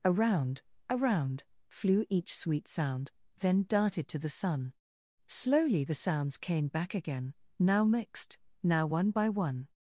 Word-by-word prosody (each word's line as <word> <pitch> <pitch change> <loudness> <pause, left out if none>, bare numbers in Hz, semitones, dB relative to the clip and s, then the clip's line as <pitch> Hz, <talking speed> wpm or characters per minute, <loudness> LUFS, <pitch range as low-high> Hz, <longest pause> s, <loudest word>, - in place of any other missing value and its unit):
Around, 180 - +2 0.3
around, 200 - 0 0.3
flew 200 +2 +1
each 180 -3 +1
sweet 150 -3 0
sound, 135 -4 -2 0.3
Then 190 +1 +3
darted 205 -6 +1
to 155 - -4
the 155 +1 -2
Sun; 140 -8 -1 0.5
Slowly 270 - +3
the 155 +3 -2
sounds 145 -3 +1
came 155 -5 -1
back 170 +7 -4
again, 140 -7 -5 0.2
Now 195 +3 +5
mixed, 225 0 -1 0.2
now 160 -3 +3
one 170 +7 +1
by 215 0 +2
one. 145 -11 -2
175 Hz, 140 wpm, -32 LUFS, 145-205 Hz, 0.5 s, Now